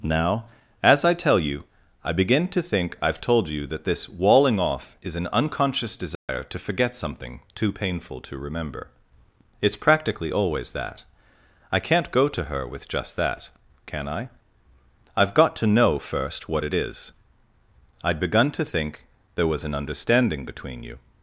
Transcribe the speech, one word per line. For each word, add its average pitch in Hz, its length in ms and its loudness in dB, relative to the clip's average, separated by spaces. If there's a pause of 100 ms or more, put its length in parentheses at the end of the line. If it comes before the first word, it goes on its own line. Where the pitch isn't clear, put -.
"Now, 85 420 0 (380)
as 135 220 6
I 175 80 4
tell 151 260 4
you, 73 260 -2 (380)
I 80 80 -4
begin 101 380 2
to 170 140 -2
think 90 400 -2
I've 78 180 0
told 117 280 2
you 73 180 -4
that 76 180 -8
this - 240 -2
walling 110 500 4
off 73 440 -2
is 85 120 -6
an 85 120 -2
unconscious 135 680 0
desire 67 480 -6
to - 140 -10
forget 120 380 -2
something 65 460 -6 (120)
too 104 180 0
painful 87 500 -6
to - 180 -10
remember. 73 500 -6 (720)
It's 104 140 2
practically 123 560 0
always 80 400 0
that. 57 320 -8 (680)
I 95 80 2
can't 156 320 0
go 135 160 4
to 90 180 -4
her 69 200 -4
with 65 240 -12
just - 280 -4
that, 76 320 -2 (360)
can 71 220 -6
I? 92 220 -6 (880)
I've 101 200 2
got 156 220 6
to 113 100 0
know 104 320 4
first - 500 -4
what 76 160 0
it 73 100 -2
is." 64 380 -4 (880)
"I'd 85 200 0
begun 107 300 2
to 156 120 -4
think 76 420 -4 (300)
there 85 120 2
was 78 180 -2
an 73 100 -2
understanding 76 720 0
between 62 360 -10
you." 58 180 -14 (240)